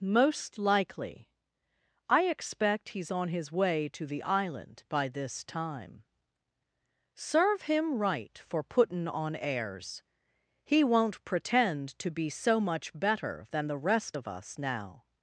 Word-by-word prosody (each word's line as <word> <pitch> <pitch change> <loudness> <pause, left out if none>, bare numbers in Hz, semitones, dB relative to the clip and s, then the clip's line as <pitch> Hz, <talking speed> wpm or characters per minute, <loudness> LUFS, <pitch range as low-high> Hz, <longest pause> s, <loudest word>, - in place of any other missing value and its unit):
"Most 240 +8 +3
likely. 200 -2 0 0.8
I - - +7
expect 215 - 0
he's 185 -4 -7
on 180 -1 -1
his 165 -3 -4
way 170 -4 +2
to 160 - -8
the 145 0 -6
Island 190 -8 -2
by 145 -3 +1
this 130 -3 -6
time." 160 -6 -8 1.1
"Serve 380 +6 +3
him 310 -4 +1
right 200 -3 -1
for 165 -3 -4
puttin' 180 - +2
on 155 -1 -3
airs. 115 - -4 0.6
He 300 +1 +5
won't 225 -5 +3
pretend 180 - +1
to 180 - -2
be 160 -2 -3
so 225 +8 +3
much 170 -6 -2
better 215 +6 -1
than 150 -1 -1
the 145 -1 -3
rest 195 +2 +1
of 130 -8 -6
us 95 0 -10
now." 120 -10 -5
175 Hz, 140 wpm, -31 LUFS, 145-220 Hz, 1.1 s, I